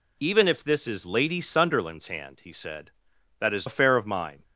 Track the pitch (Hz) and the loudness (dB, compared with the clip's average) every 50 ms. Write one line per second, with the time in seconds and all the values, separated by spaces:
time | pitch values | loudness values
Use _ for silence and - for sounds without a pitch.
0 | _ _ _ _ 139 165 202 220 208 180 156 - - 147 151 143 - 120 107 92 | _ _ _ _ -4 4 4 6 6 6 2 0 0 -2 -2 0 0 -6 -6 -6
1 | - 87 90 117 139 160 175 175 165 - - 160 170 170 160 120 90 82 80 76 | -6 -2 0 0 0 0 -2 -6 -6 0 2 2 2 4 2 -2 -2 -4 -10 -12
2 | - - 92 78 71 69 69 _ _ - 78 - - 82 78 76 76 - _ _ | -12 -12 -12 -12 -12 -14 -18 _ _ -20 -18 -12 -12 -10 -10 -10 -14 -18 _ _
3 | _ _ _ _ _ _ _ _ 113 107 104 98 - - - - 135 131 127 120 | _ _ _ _ _ _ _ _ -2 -2 -2 -2 -4 -6 0 2 4 4 4 4
4 | 104 107 101 92 82 76 71 71 _ _ _ | 2 -2 -4 -4 -6 -8 -12 -18 _ _ _